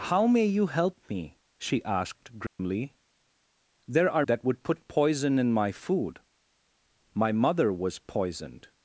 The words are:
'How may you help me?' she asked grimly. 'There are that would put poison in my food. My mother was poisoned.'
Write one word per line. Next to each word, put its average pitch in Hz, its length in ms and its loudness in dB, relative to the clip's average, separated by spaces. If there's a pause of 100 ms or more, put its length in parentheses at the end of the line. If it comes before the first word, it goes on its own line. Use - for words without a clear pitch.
'How 196 200 2
may 233 200 4
you 202 200 2
help 170 320 0 (120)
me?' 85 280 -8 (220)
she - 240 -2
asked 104 560 -6
grimly. 101 560 -6 (920)
'There 160 220 2
are 151 160 2
that 113 180 0
would 127 180 0
put - 280 -6
poison 143 500 2
in 123 140 2
my 104 180 0
food. 113 480 -4 (920)
My 110 180 2
mother 127 400 2
was 90 260 -4
poisoned.' 82 720 -6 (180)